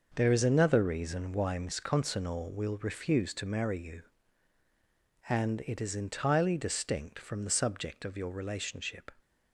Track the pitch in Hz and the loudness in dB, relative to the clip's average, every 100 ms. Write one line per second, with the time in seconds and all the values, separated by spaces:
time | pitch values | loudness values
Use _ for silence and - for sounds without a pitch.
0 | _ - 120 120 123 139 165 131 95 82 | _ 2 6 6 6 6 8 6 4 0
1 | 82 90 92 95 95 90 90 - - 147 | -2 -4 -2 0 0 0 -4 -6 0 2
2 | 139 101 90 85 85 98 107 104 107 - | 2 -2 -2 -4 -4 -4 -2 -2 -6 -6
3 | - 147 90 - 98 107 113 90 85 82 | 0 2 2 -6 -4 -2 -2 -4 -6 -12
4 | - _ _ _ _ _ _ _ _ _ | -16 _ _ _ _ _ _ _ _ _
5 | _ _ - 120 110 110 - 113 107 101 | _ _ 0 2 2 -2 -4 -4 -4 -4
6 | 101 - 135 151 180 170 98 - - 90 | -6 -2 2 4 2 0 -2 -4 -2 -4
7 | 76 - - 104 101 - 123 98 80 - | -4 -14 -8 -6 -2 0 0 -2 -10 -8
8 | 101 98 92 95 98 104 - - - - | -10 -6 -6 -6 -6 -6 -6 -6 -10 -10
9 | - - _ _ _ | -18 -20 _ _ _